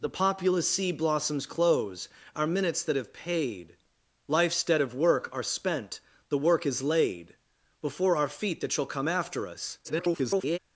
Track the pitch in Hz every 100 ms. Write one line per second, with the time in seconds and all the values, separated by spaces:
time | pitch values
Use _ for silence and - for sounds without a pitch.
0 | 147 - 190 190 180 180 165 - 185 147
1 | 156 151 - 147 - - 170 147 104 90
2 | - - - 156 156 185 185 156 - 139
3 | 120 - 175 175 135 95 82 - _ _
4 | _ _ - 156 175 - - 160 135 123
5 | 170 135 - 131 - - 185 156 101 -
6 | _ _ _ 143 151 170 143 123 139 165
7 | 135 87 82 - _ _ _ _ 151 -
8 | 185 160 143 - 208 165 139 - 139 139
9 | 147 180 - 131 98 87 - - - 156
10 | 175 - 123 - 135 339 _